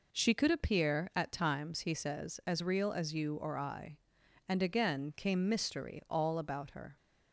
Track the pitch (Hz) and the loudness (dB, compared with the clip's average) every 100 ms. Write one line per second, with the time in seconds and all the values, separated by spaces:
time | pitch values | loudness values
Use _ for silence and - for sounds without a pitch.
0 | _ - - 220 302 339 - 196 151 147 | _ 2 4 6 4 4 2 4 4 2
1 | 185 - - - 165 139 151 165 - 156 | 0 -2 -4 0 0 2 -2 -4 -2 -2
2 | 151 147 156 - - 170 175 190 208 - | -2 -4 -8 -6 -4 -2 0 2 0 0
3 | 156 156 151 151 156 139 143 - - 147 | -2 -2 -2 -2 -4 -4 -4 -6 -10 -16
4 | _ _ _ - - 190 185 226 214 139 | _ _ _ -20 -2 0 2 2 2 0
5 | 143 - 196 185 185 220 - 143 131 - | -4 -4 0 2 2 2 -2 -6 -8 -12
6 | - 160 160 165 151 139 139 - 139 - | -4 0 0 0 -4 -6 -8 -12 -14 -16
7 | _ _ _ | _ _ _